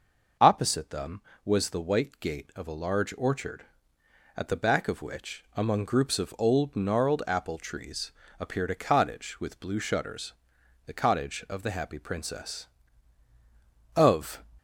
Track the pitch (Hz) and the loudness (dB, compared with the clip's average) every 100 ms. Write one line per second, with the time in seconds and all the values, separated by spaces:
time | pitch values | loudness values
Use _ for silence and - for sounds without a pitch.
0 | _ _ _ _ 135 - - - - 76 | _ _ _ _ 8 8 -2 -2 -4 -8
1 | 71 95 - - - 101 - 90 85 101 | -8 -10 -16 -12 2 2 2 -4 2 0
2 | 139 _ 87 73 - - 80 78 85 98 | 0 _ -6 -6 -10 -14 -10 -6 -2 0
3 | 98 - 127 139 - - - _ _ _ | -2 -2 -2 -2 -6 -12 -18 _ _ _
4 | _ _ _ - - 92 110 147 - 87 | _ _ _ -10 -4 0 2 2 0 -6
5 | 65 - - - _ - 110 104 101 123 | -8 -10 -12 -16 _ -2 0 0 2 2
6 | 135 - 87 - 113 135 143 104 98 110 | 2 -2 -4 0 4 4 2 -2 0 2
7 | 135 147 - 92 - 80 - 78 - - | 2 0 0 -2 -2 -10 -8 -10 -10 -10
8 | - _ - - 92 101 90 - - 143 | -10 _ -20 -12 -6 -4 -2 -4 2 2
9 | 80 57 - - 85 - 90 101 - 92 | 2 -4 -14 -8 -8 -8 -6 -4 -2 -2
10 | - - - _ _ _ _ _ - - | -2 -10 -14 _ _ _ _ _ -16 0
11 | 123 90 71 - - 98 107 92 76 76 | 2 2 -2 -8 -10 -6 -6 -4 -6 -8
12 | - 85 - 80 - - - _ _ _ | -8 -8 -6 -10 -10 -12 -14 _ _ _
13 | _ _ _ _ _ _ _ _ _ - | _ _ _ _ _ _ _ _ _ 6
14 | 147 82 - - - - | 6 6 -2 -14 -18 -20